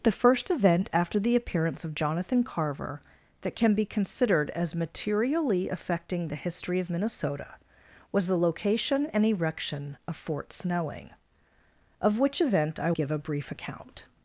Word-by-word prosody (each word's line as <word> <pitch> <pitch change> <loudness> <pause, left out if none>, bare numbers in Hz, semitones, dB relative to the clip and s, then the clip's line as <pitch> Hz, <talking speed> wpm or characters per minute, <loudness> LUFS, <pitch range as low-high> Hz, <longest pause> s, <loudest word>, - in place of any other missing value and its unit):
The 230 - +6
first 245 - +4
event 195 - +4
after 175 +5 +2
the 235 +4 +3
appearance 170 -10 0
of 160 -2 -6
Jonathan 170 +11 +1
Carver 150 - -4 0.4
that - - -4
can 225 -3 +4
be 215 +1 +2
considered 195 - +1
as 170 -1 -2
materially 210 - 0
affecting 175 -1 -3
the 150 - -5
history 175 +4 -2
of 180 -1 -4
Minnesota 170 -6 -2 0.6
was 200 -2 +2
the 185 +1 +1
location 215 - +2
and 210 - +4
erection 160 -8 -1
of 170 - -5
Fort 155 -2 -6
Snelling, 175 -5 -3 0.9
of 210 +2 +3
which 275 +5 +3
event 160 - +2
I 170 - +1
give 155 -3 0
a 155 - 0
brief 145 -1 -5
account. - - -11
180 Hz, 150 wpm, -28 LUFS, 160-215 Hz, 0.9 s, The